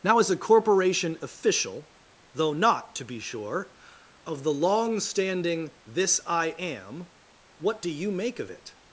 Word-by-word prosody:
Now, 220 +5 +6
as 215 - +4
a 185 - +2
Corporation 190 -6 +4
official - - -1 0.4
though 155 -1 0
not, 225 +6 +2
to 135 - -6
be 120 -1 -10
sure, 105 -1 -7 0.5
of 155 -4 -8
the 155 0 +1
long 210 +8 +1
standing 175 -5 -1
this 185 - +3
I 165 -1 0
am 160 - -9 0.5
what 215 0 -2
do 175 - -4
you 175 +7 -4
make 230 +6 -4
of - - -8
it?" - - -16
180 Hz, 155 wpm, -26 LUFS, 155-205 Hz, 0.5 s, Now